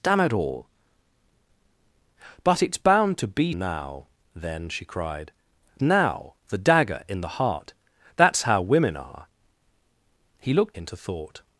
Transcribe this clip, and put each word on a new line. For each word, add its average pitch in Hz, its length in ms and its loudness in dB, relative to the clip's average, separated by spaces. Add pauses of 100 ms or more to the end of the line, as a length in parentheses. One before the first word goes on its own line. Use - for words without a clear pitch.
Damn 196 180 4
it 156 120 2
all! 69 340 -2 (1800)
But 180 200 4
it's - 140 -2
bound 196 420 4
to 110 80 -2
be 110 260 0
now... 76 560 -6 (280)
Then 82 340 -8
she - 160 -10
cried, 78 460 -8 (500)
now 147 520 0 (160)
'the 101 80 -4
dagger 101 500 2
in 95 140 -6
the 85 180 -8
heart'! 107 340 -4 (420)
That's - 280 4
how 104 200 2
women 117 320 2
are." - 320 -14 (1120)
He 127 140 -2
looked 202 240 0
into 85 200 -12
thought. 82 460 -10 (160)